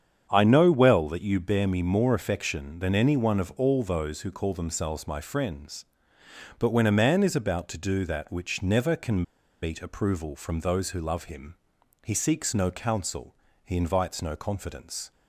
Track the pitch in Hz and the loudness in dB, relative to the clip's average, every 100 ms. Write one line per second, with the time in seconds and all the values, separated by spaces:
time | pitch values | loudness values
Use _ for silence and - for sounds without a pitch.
0 | _ _ _ 101 107 139 180 135 127 98 | _ _ _ 4 8 8 8 8 8 6
1 | 76 85 101 98 85 101 101 90 87 98 | 2 -4 0 -2 0 0 2 0 2 2
2 | 123 110 - 101 - 78 71 85 92 98 | 2 0 -2 -4 -4 -6 -10 -6 0 2
3 | 131 143 113 101 85 - 131 135 98 85 | 4 4 2 0 -2 0 0 0 0 -2
4 | 78 78 98 - 98 92 80 - 80 78 | -2 -6 -10 -4 -4 -4 -6 -4 -6 -6
5 | - 76 - 143 123 71 73 - - _ | -6 -8 -6 -4 -4 -6 -14 -18 -18 _
6 | _ _ - - - - 117 117 110 104 | _ _ -20 -20 -20 -4 0 4 4 4
7 | 117 185 196 147 104 87 - 85 95 95 | 4 4 2 0 -2 -4 -6 -8 -2 -2
8 | 87 78 - 87 - - 92 110 135 165 | -2 -4 -6 -8 -6 -4 0 2 2 -2
9 | - 98 87 _ _ _ 82 82 87 - | -2 -2 -2 _ _ _ -8 -8 -14 -2
10 | 101 92 78 71 - 82 87 92 90 90 | -2 -2 -6 -10 -6 -4 0 -2 -2 -6
11 | 80 85 - 73 71 - _ _ _ _ | -4 -6 -8 -16 -16 -20 _ _ _ _
12 | - 101 - 160 - 104 90 - 117 110 | -6 -2 0 -2 0 0 0 0 -2 -2
13 | - 69 - _ _ _ _ 90 82 92 | -4 -8 -12 _ _ _ _ -2 2 0
14 | 90 - 82 78 - 101 87 71 - - | 0 -4 -6 -6 -6 -6 -8 -12 -14 -14
15 | - _ | -14 _